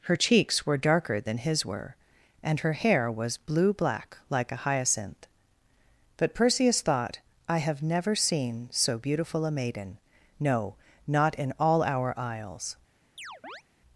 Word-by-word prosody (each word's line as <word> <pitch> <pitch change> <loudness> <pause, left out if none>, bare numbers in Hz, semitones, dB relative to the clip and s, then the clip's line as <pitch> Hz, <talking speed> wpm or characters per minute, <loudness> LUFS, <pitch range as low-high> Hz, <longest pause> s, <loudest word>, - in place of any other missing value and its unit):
Her 175 - +1
cheeks 200 +1 +4
were 145 0 +1
darker 155 -6 +2
than 110 +3 -5
his 155 +4 0
were, - - -9 0.4
and 155 -1 -1
her 160 -1 +1
hair 155 - +3
was 115 +1 -4
blue 170 +6 +2
black 170 -8 -3
like 125 -3 -1
a 135 -2 -8
hyacinth; 130 -8 0 0.9
but 160 - 0
Perseus 245 +1 +4
thought, 135 - -1 0.3
'I 165 - +2
have 155 -2 -2
never 175 +6 0
seen 125 - 0
so 120 - +2
beautiful 155 +5 -2
a 155 - -2
maiden; 115 -8 -6 0.4
no, 115 -9 -1 0.3
not 150 +1 +2
in 135 -2 -4
all 160 +1 +4
our 130 -3 -2
isles. 110 -5 -7
145 Hz, 140 wpm, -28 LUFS, 120-165 Hz, 0.9 s, cheeks